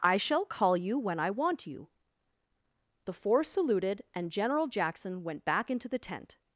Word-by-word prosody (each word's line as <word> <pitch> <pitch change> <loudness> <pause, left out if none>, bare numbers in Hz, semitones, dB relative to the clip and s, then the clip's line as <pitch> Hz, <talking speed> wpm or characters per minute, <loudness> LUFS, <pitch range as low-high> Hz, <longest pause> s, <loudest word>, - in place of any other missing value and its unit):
I 180 +2 +7
shall 305 - +2
call 190 - +3
you 195 +8 -1
when 190 - -2
I 155 - +1
want 315 - -1
you." - - -12 1.2
The 190 - -5
four 220 - +3
saluted 210 - +1
and 175 -1 -5
General 270 - +1
Jackson 185 -4 -3
went 160 -3 -7
back 215 +12 +1
into 250 -1 -3
the 255 - -2
tent. - - -11
205 Hz, 175 wpm, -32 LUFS, 180-265 Hz, 1.2 s, I